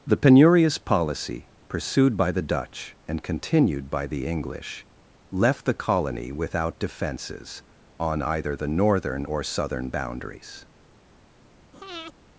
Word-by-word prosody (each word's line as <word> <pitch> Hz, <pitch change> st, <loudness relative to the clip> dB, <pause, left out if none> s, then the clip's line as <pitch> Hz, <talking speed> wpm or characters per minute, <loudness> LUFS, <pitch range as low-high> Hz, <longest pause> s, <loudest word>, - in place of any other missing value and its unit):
The -, -, +3 dB
penurious 155 Hz, +4 st, +8 dB
policy 75 Hz, -7 st, -2 dB, 0.2 s
pursued 135 Hz, -3 st, +2 dB
by 95 Hz, -2 st, +1 dB
the -, -, -2 dB
Dutch -, -, -6 dB
and 80 Hz, 0 st, -5 dB
continued 80 Hz, -, 0 dB
by 70 Hz, 0 st, -3 dB
the 70 Hz, -1 st, -6 dB
English 80 Hz, -4 st, -7 dB, 0.5 s
left -, -, +1 dB
the -, -, +2 dB
colony 60 Hz, +2 st, -2 dB
without 80 Hz, +2 st, -4 dB
defenses -, -, -8 dB, 0.4 s
on 80 Hz, -2 st, -2 dB
either 75 Hz, -1 st, -3 dB
the 75 Hz, +1 st, -6 dB
northern 85 Hz, -5 st, 0 dB
or 75 Hz, 0 st, -4 dB
southern 65 Hz, -1 st, -4 dB
boundaries. 60 Hz, 0 st, -9 dB
80 Hz, 115 wpm, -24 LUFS, 70-95 Hz, 0.5 s, penurious